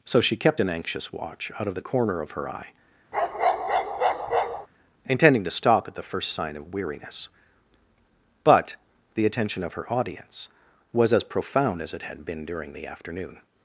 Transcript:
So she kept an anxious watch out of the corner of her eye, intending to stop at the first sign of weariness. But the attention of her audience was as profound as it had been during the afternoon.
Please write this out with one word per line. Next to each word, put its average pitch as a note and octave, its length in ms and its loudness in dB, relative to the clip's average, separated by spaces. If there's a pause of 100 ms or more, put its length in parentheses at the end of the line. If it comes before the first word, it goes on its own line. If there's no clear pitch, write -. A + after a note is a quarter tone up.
So - 140 4
she A2 160 2
kept D3+ 260 2
an G2 100 2
anxious E2 420 -6
watch E2 480 -10
out G#2 80 -2
of F#2 80 -4
the F#2 60 -6
corner G#2+ 400 0
of D2 100 -8
her C#2+ 180 -6
eye, - 220 -10 (2250)
intending C3 380 6
to E2+ 60 -2
stop - 360 4
at - 80 -16
the - 80 -8
first - 300 -6
sign D#2 240 -6
of D#2 160 -12
weariness. F2 560 -6 (1120)
But A#2 320 6 (400)
the G#2+ 100 2
attention G#2 380 0
of E2 120 -8
her - 160 -8
audience - 580 -6 (440)
was A#2 200 6
as G#2 100 6
profound G2+ 580 0
as D#2 120 -6
it E2 100 -10
had C#2+ 220 -12
been D#2+ 200 -6
during D#2 280 -8
the D2+ 140 -12
afternoon. E2 520 -10 (260)